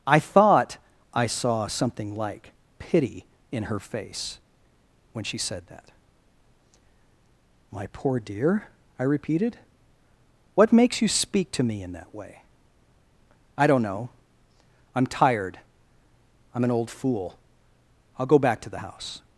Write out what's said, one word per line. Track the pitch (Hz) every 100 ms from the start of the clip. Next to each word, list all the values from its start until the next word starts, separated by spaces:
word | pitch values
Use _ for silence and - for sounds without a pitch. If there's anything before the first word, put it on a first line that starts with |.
I | - 151
thought | - 196 208 156 117 - _ _ _
I | 120 120
saw | - 123 113 101
something | - 123 - 104
like | 101 104 92 - _ _ _
pity | - 180 120 92 _ _ _
in | 123
her | 98 104
face | - 113 98 - - - _ _ _ _ _ _ _
when | 117
she | 104 113
said | - 92 -
that. | 80 - _ _ _ _ _ _ _ _ _ _ _ _ _ _ _ _ _ _
"My | 101 98
poor | - 143 127
dear?" | 104 101 147 208 - _ _ -
I |
repeated. | 131 147 - 160 233 - _ _ _ _ _ _ _ _ _
"What | - 220
makes | 233 240 -
you | 220
speak | - - 202 180
to | -
me | 120 104
in | 90
that | 87 85
way?" | 104 92 85 _ _ _ _ _ _ _ _ _ _ _ -
"I | 147
don't | 131
know | 110 98 123 _ _ _ _ _ _ _ _
I'm | 127 127
tired; | - 143 113 92 - _ _ _ _ _ _ _ _ _
I'm | 120
an | 123
old | 120 117
fool | - 135 113 87 - _ _ _ _ _ _ _ -
I'll |
go | 131 151
back | 131 110
to | 110
the | 95
house." | 98 - - - _